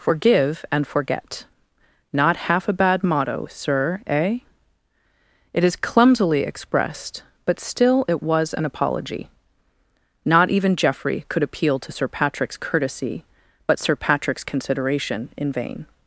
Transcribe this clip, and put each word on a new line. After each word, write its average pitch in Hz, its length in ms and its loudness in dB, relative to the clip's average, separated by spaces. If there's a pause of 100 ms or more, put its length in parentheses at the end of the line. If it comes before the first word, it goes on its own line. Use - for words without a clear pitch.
Forgive 160 680 2
and 151 160 0
forget. - 580 -4 (640)
Not 147 380 2
half 175 180 2
a 208 60 0
bad 185 300 2
motto, 143 440 -2
Sir 143 600 -4
eh?" 180 320 0 (1120)
It 175 100 2
is 175 120 2
clumsily 220 680 4
expressed - 800 -4 (240)
but 175 140 0
still 254 480 2
it 170 160 -2
was 160 320 2
an 160 100 -2
apology. 139 640 -4 (960)
Not 165 240 6
even 190 260 2
Geoffrey 143 540 0
could 151 140 0
appeal 143 340 0
to - 140 -10
Sir - 160 -4
Patrick's - 500 -2
courtesy - 680 -4 (420)
but 143 100 2
Sir - 160 -2
Patrick's - 520 -2
consideration 135 920 -4
in 143 160 -4
vain. 131 360 -8 (180)